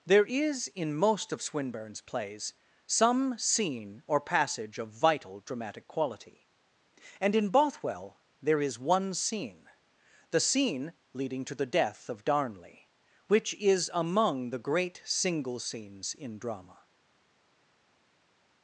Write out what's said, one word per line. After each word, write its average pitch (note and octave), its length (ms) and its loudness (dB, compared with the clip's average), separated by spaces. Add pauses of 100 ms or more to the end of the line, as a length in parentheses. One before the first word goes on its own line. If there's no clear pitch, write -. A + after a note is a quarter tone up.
There G3+ 200 8
is, C4+ 420 0
in D#3 280 -4
most G3 360 2
of D3 120 -6
Swinburne's A2+ 580 -6
plays, G#2+ 520 -6 (340)
some B3 500 2
scene A#2+ 720 -2
or D3 120 4
passage B2+ 600 0
of A2+ 120 -8
vital A2+ 500 2
dramatic A#2 460 -8
quality, A#2+ 600 -4 (720)
and G3+ 160 2
in G#3 140 2
Bothwell C#3+ 680 0 (220)
there D3 200 2
is B2+ 180 -2
one F#3 340 2
scene, C#3 540 -6 (640)
the E3 80 2
scene E3+ 540 0 (200)
leading C3 320 -4
to C#3+ 100 -8
the C3+ 120 -2
death B2 420 0
of A#2 160 -8
Darnley, A#2 640 -2 (380)
which G#3+ 280 2
is F#3+ 380 2
among E3 560 2
the B2 100 -4
great F3 460 -2
single C#3 540 -2
scenes G2+ 560 -10
in A2+ 240 -10
drama. G2 420 -8 (1800)